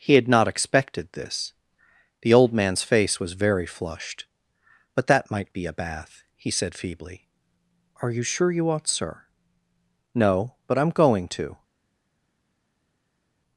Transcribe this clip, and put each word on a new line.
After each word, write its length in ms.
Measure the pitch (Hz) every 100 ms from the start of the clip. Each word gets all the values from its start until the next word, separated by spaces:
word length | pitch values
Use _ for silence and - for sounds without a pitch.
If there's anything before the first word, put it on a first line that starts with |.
He 120 | -
had 120 | 139 117
not 200 | 120 101
expected 640 | - - 135 - - 82
this. 400 | - - - - _ _ _ _ _ _ _
The 100 | 117
old 180 | 120 123
man's 300 | 113 98 92
face 380 | - 113 98 -
was 140 | 90
very 340 | 92 104 98 82
flushed, 580 | - 87 80 - - - _ _ _ _ _ _
but 100 | -
that 240 | 123 139 -
might 240 | 104 95
be 140 | 98 85
a 60 |
bath. 500 | 76 85 78 76 - _ _
He 140 | -
said 220 | - 92
feebly: 540 | - 95 85 87 90 _ _ _ _ _ _ _ _
"Are 80 | 123
you 140 | 117
sure 260 | 117 - 180
you 200 | 170 165
ought, 180 | 156 -
sir?" 380 | - 82 - _ _ _ _ _ _ _ _ _
"No, 400 | 123 104 92 120 _ _
but 120 | 127
I'm 120 | 160
going 360 | - 147 104 87
to." 220 | - 76 - _ _ _ _ _ _ _ _ _ _ _ _ _ _ _ _ _ _ _